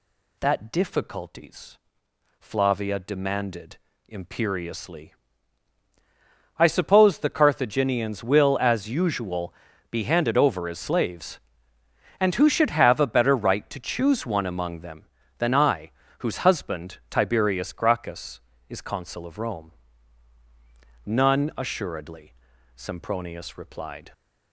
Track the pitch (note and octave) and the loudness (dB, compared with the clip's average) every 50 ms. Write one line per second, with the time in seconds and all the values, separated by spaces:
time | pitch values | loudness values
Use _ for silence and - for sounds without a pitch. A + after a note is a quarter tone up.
0 | _ _ _ _ _ _ _ _ - C#3 D3+ - G#2+ A2+ - E3 F#3+ - - D#3 | _ _ _ _ _ _ _ _ 0 0 0 0 -4 -4 -2 -2 -2 0 -2 -4
1 | - - - F#2+ F2 - - - D2+ C#2 - - - - - _ _ _ _ _ | -4 -4 -8 -10 -10 -10 -14 -18 -18 -18 -20 -20 -20 -20 -20 _ _ _ _ _
2 | _ _ _ _ _ _ _ _ _ - - G#2+ G2+ G2+ G2 G2 G#2 G2+ G2+ G2 | _ _ _ _ _ _ _ _ _ -4 0 4 4 4 4 2 0 -2 -2 -4
3 | F#2 - G2+ F#2 F#2+ F#2+ G2 G2+ G2+ G2 E2+ F2 E2 - - - _ _ _ _ | -4 -6 -6 -4 -2 -2 -2 -2 -4 -4 -8 -10 -14 -16 -20 -20 _ _ _ _
4 | _ _ A2 G2+ F2+ _ - - A2+ G2+ F#2+ F2+ F2 E2+ E2 - - - F2 D2+ | _ _ -12 -12 -12 _ -6 -4 -2 -2 -2 -4 -6 -8 -10 -12 -14 -14 -14 -16
5 | D#2 F#2 _ _ _ _ _ _ _ _ _ _ _ _ _ _ _ _ _ _ | -16 -18 _ _ _ _ _ _ _ _ _ _ _ _ _ _ _ _ _ _
6 | _ _ _ _ _ _ _ _ _ _ _ - E3+ D#3+ - - E3 - G3 G#3+ | _ _ _ _ _ _ _ _ _ _ _ 2 2 4 4 0 2 6 8 8
7 | G#3+ G#3 - - - C3 - - D3+ D3 C3 - C3+ A2 - C3+ C3 C3+ C3 A#2+ | 8 8 6 2 -6 -6 4 6 4 4 6 2 -4 -2 0 0 0 2 0 0
8 | A2+ A2 G#2 F#2+ A2+ A#2 C#3 D3+ D3 C#3+ C#3 - B2 B2 A#2 G#2+ F#2+ G#2 A#2+ D#3+ | -2 -4 -4 -6 -2 2 4 4 6 4 2 2 2 2 2 0 -2 -6 -4 0
9 | F#3 F3 C3 - A#2 F#2+ F2+ F2 F2 F2 _ _ _ _ _ _ _ _ - A#2 | 0 0 -2 -4 -6 -4 -4 -4 -4 -6 _ _ _ _ _ _ _ _ -6 -4
10 | G2+ G#2+ D#3 F3 D#3+ A#2+ G#2 A#2+ C#3+ C3+ G2 F#2 E2+ E2+ E2+ - - - D#3 F3+ | -2 0 0 0 0 2 4 4 4 4 2 -2 -6 -6 -8 -8 -6 -2 0 0
11 | C#3+ F2+ F2 E2+ - - - - _ _ _ _ _ _ _ _ _ _ _ _ | 0 -2 -4 -10 -14 -16 -16 -18 _ _ _ _ _ _ _ _ _ _ _ _
12 | _ - - _ F#3 F#3 - - C#4+ D4+ - - - - D3+ D#3 C#3 B2 B2 C3 | _ -20 -4 _ -2 0 4 4 4 4 4 2 0 0 4 6 6 6 6 4
13 | D3 A#2+ - B2+ A#2 C3 C#3 A#2+ G2 F#2+ G2 G#2 - _ - C3 - - - - | 2 2 4 2 4 4 2 4 4 2 2 0 -2 _ -16 -12 -10 -8 -4 0
14 | B3+ C#4+ C#4 - - B2 G#2+ G2+ F#2+ F#2 F2+ F2+ F2+ F2 E2+ E2 F2 E2+ D#2 D#2 | 2 2 0 0 -2 -2 -2 0 0 -2 -2 -4 -4 -4 -6 -8 -10 -12 -14 -14
15 | - _ _ _ _ _ _ _ A#2+ A#2+ B2+ C#3 D3+ C#3 F#2+ D#2+ D#2 - _ _ | -20 _ _ _ _ _ _ _ -2 0 2 2 2 2 0 -2 -8 -20 _ _
16 | _ _ _ _ - A#2 G#2 - - F#3 F#3 - - - F#2+ E2+ E2+ F#2 - - | _ _ _ _ -6 -6 -6 2 4 4 4 4 -2 -6 -6 -6 -6 -12 -14 -18
17 | _ _ - B2 G#2+ F#2+ A#2 A2+ G#2+ G#2 G2 F2+ F2 - - - A2+ A2+ A#2 - | _ _ 0 0 0 2 2 0 2 0 0 -2 -4 -6 -6 0 2 2 2 2
18 | - - E2+ - - - - - _ _ _ _ _ _ A#2 - - - G#2 F#2 | -2 -12 -12 -12 -14 -16 -18 -20 _ _ _ _ _ _ -14 -12 -8 -6 -6 -6
19 | F2+ - - F2+ E2+ E2+ E2 F#2+ A2+ A2+ G2 E2 D#2+ D#2+ - _ _ _ _ _ | -8 -10 -12 -12 -12 -12 -8 -8 -6 -6 -6 -8 -12 -18 -20 _ _ _ _ _
20 | _ _ _ _ _ _ _ _ _ _ - _ _ _ _ - - _ - - | _ _ _ _ _ _ _ _ _ _ -20 _ _ _ _ -20 -20 _ -20 -14
21 | - G#2 A2 B2 C3+ C3+ C3+ C#3 C#3+ D3+ - - B2 - - - G#2 F2+ E2 D#2 | -6 -2 0 2 2 2 2 2 0 -4 -4 -6 -8 -8 -6 -6 -6 -6 -6 -8
22 | D2+ E2 E2 D#2+ D2+ - _ _ _ _ _ _ _ _ _ - - - F#2 E2+ | -10 -12 -16 -16 -18 -20 _ _ _ _ _ _ _ _ _ -12 -10 -10 -10 -10
23 | - - G2+ F#2 F2+ F2 E2+ E2+ E2+ - - - E2+ _ - - D#2 D2+ D2 D2 | -6 -6 -4 -4 -4 -8 -10 -10 -12 -12 -14 -16 -16 _ -12 -12 -10 -10 -12 -14
24 | D2 - - _ _ _ _ _ _ _ | -16 -20 -20 _ _ _ _ _ _ _